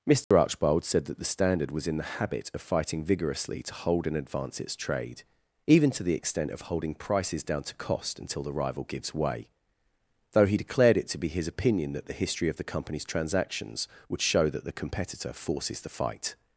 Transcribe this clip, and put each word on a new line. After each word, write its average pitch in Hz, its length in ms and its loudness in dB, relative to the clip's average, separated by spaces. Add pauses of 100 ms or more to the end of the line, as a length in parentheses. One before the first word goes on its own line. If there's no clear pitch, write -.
Mister 139 300 6
Archbold 80 480 4
said 80 220 2
that 71 140 -8
the - 60 -10
Standard 90 440 0
was 76 180 -4
in 78 100 0
the - 200 -6
habit 73 380 -4
of - 60 -6
fighting 80 420 -2
vigorously 78 600 0
to - 100 -10
hold 85 340 0
and 78 100 0
advance 67 420 -4
its - 160 -6
trade 60 480 -6 (440)
even 147 240 8
to - 100 -6
the 87 140 2
extent - 340 -2
of - 140 -8
holding 78 320 -2
prices 92 480 -2
down 76 180 -2
to - 140 -12
cost - 420 -4
until - 240 -6
the 71 120 -6
rival 67 300 -4
gives - 300 -8
way 65 340 -2 (840)
though 104 160 8
he 101 100 2
declared 117 400 6
it - 120 2
to - 100 -6
be 80 100 -2
his 82 200 -2
opinion 85 440 2
that 69 140 -6
the - 160 -6
history 87 260 0
of 76 80 0
the - 80 -6
company's 76 400 -4
transactions 80 840 -2 (200)
would - 140 -4
show 80 300 4
that - 140 -6
the - 160 -6
competitor 76 520 -6
forces - 480 -4
the - 80 -12
fight. - 480 -4 (180)